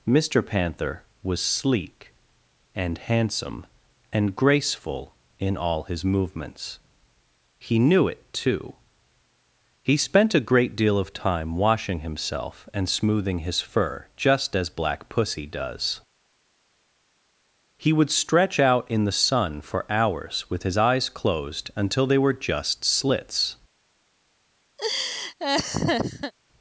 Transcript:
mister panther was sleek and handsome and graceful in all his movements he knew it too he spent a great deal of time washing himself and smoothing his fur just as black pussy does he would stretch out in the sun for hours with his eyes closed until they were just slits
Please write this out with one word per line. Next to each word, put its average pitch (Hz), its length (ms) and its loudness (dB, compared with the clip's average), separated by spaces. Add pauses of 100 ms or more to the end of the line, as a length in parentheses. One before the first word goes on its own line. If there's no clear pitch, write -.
mister 135 360 4
panther 82 640 -2 (180)
was 92 180 -2
sleek - 720 -2 (600)
and 87 240 -4
handsome 107 680 -4 (440)
and 104 240 0
graceful 131 800 0 (260)
in 98 160 -2
all 82 280 0
his 85 200 -6
movements 95 760 -4 (800)
he - 180 0
knew 143 300 4
it - 280 -6
too - 440 -2 (1040)
he 139 140 2
spent 214 380 4
a 127 140 2
great 123 280 4
deal 107 220 4
of 95 140 -2
time 82 440 -2
washing 101 440 0
himself - 720 -8
and 95 160 -2
smoothing 101 520 0
his 85 200 -4
fur - 460 -2 (100)
just - 380 0
as 92 160 0
black 76 380 -4
pussy 87 380 -4
does 67 540 -8 (1800)
he 156 160 2
would 156 180 4
stretch - 500 2
out 127 280 4
in 110 160 2
the 101 80 0
sun 90 480 0
for - 300 -6
hours 101 580 -2
with 90 140 -4
his 95 160 0
eyes 123 300 2
closed 78 680 -4
until 107 320 0
they 135 120 4
were 135 160 2
just - 500 -4
slits - 720 -2 (3000)